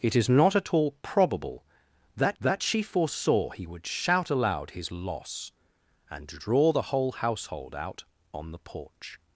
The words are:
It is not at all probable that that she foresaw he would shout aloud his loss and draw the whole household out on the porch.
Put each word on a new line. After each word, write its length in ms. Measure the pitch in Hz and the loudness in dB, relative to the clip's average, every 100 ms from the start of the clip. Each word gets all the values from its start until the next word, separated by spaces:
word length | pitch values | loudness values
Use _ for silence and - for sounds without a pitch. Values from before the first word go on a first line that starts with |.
It 140 | 117 | 4
is 120 | 120 110 | 4 6
not 280 | 127 175 | 6 6
at 180 | 196 - | 4 2
all 200 | 165 151 _ | 2 2 _
probable 600 | - - 180 107 135 - _ _ _ _ _ | -2 2 4 2 -4 -10 _ _ _ _ _
that 240 | - 196 - | 0 0 2
that 240 | - 196 | -2 0
she 180 | - 220 | 0 -2
foresaw 720 | 202 185 160 - - 117 85 | 0 0 0 0 2 2 2
he 180 | - 85 | -6 -10
would 220 | 85 - | -10 -8
shout 420 | - - 180 170 | -4 0 0 2
aloud 400 | 139 110 80 71 | 0 2 0 -4
his 220 | 87 80 | -8 -8
loss 580 | 87 92 76 - - - _ _ _ _ _ _ | -6 -6 -6 -8 -12 -12 _ _ _ _ _ _
and 200 | 76 71 | -14 -12
draw 440 | 80 - 127 160 | -10 0 4 4
the 180 | 147 - | 2 0
whole 200 | 139 131 | -2 -2
household 640 | - 117 110 - 76 65 | -2 -2 -2 -6 -10 -10
out 300 | 73 85 - - _ _ | -8 -8 -10 -20 _ _
on 200 | 76 80 | -10 -10
the 100 | 82 | -12
porch. 560 | - 82 69 _ - - _ | -12 -12 -12 _ -18 -18 _